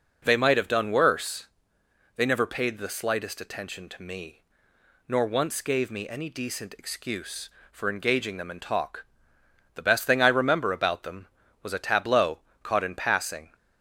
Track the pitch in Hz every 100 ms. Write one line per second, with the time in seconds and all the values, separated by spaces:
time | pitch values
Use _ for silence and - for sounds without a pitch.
0 | _ _ - 117 131 123 104 113 107 113
1 | 156 85 - - - _ _ _ _ _
2 | _ - 123 120 113 - 123 107 98 -
3 | 113 110 104 - - - 98 - 87 -
4 | 90 95 80 _ _ _ _ _ _ _
5 | - 123 113 120 156 - - 135 120 107
6 | 101 123 156 - 123 - 101 - - -
7 | - 101 - - - _ - - 104 101
8 | 117 131 110 95 87 87 - 104 73 -
9 | - _ _ _ _ _ _ - - 117
10 | - 127 127 127 131 160 113 92 92 87
11 | 85 95 92 _ _ _ 104 92 - 107
12 | 110 120 87 78 _ _ - 107 92 90
13 | - 98 - 80 78 _ _ _